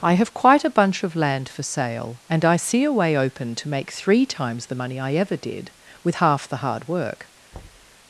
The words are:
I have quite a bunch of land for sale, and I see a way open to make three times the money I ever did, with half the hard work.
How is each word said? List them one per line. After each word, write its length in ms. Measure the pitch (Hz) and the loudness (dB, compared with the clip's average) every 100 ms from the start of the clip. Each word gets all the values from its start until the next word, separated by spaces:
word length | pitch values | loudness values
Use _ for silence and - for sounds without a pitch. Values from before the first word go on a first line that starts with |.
I 100 | 170 | 4
have 200 | 180 226 | 2 2
quite 320 | - 254 285 | 4 6 6
a 40 | 311 | 4
bunch 340 | 226 196 180 | 2 2 0
of 120 | 185 | -4
land 320 | 160 147 135 127 | -2 0 -2 -6
for 140 | - | -10
sale, 600 | 139 - 123 117 117 120 - | -8 -4 -4 -4 -8 -12 -2
and 120 | 165 | 2
I 140 | 165 170 | 4 4
see 280 | - 233 | 2 0
a 80 | 294 | 2
way 260 | 247 170 151 | 2 2 2
open 360 | 131 - 120 117 | 0 -2 -8 -6
to 120 | 151 | -6
make 220 | 139 - | -6 -6
three 340 | - - 226 | -6 2 4
times 440 | 269 - 123 117 - | 2 -2 -4 -4 -8
the 60 | |
money 240 | 123 127 131 | -6 -6 -6
I 140 | 135 | -2
ever 240 | 151 196 170 | 0 0 -4
did, 360 | 120 98 - _ - - | -6 -8 -12 _ -20 -6
with 140 | 175 | -4
half 340 | - 170 139 - | 2 2 2 -2
the 100 | 127 | -6
hard 300 | 135 110 - | -4 -6 -6
work. 420 | 175 123 - - _ - - - - - _ | -6 -6 -8 -18 _ -20 -20 -20 -20 -20 _